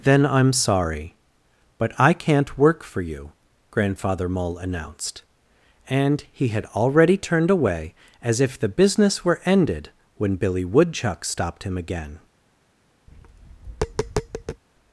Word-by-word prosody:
"Then 140 +1 +6
I'm 130 -2 +4
sorry; 90 - 0 0.6
but 115 0 -2
I 165 - +7
can't 150 -5 0
work 155 +4 +5
for 95 - -7
you," 75 -4 -11 0.4
Grandfather 95 -3 -2
Mole 90 -2 -4
announced. 90 -3 -8 0.7
And 140 +2 +1
he 135 -4 -2
had 105 -4 -4
already 165 - +4
turned 170 -1 0
away, 85 - 0 0.3
as 115 0 0
if 135 0 0
the 110 - -1
business 200 - +3
were 170 -2 +1
ended, 165 - +2 0.3
when 100 -2 -1
Billy 90 0 -2
Woodchuck 160 - +1
stopped 85 0 -5
him 95 -2 -6
again. 85 -4 -9
115 Hz, 120 wpm, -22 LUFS, 90-150 Hz, 0.7 s, I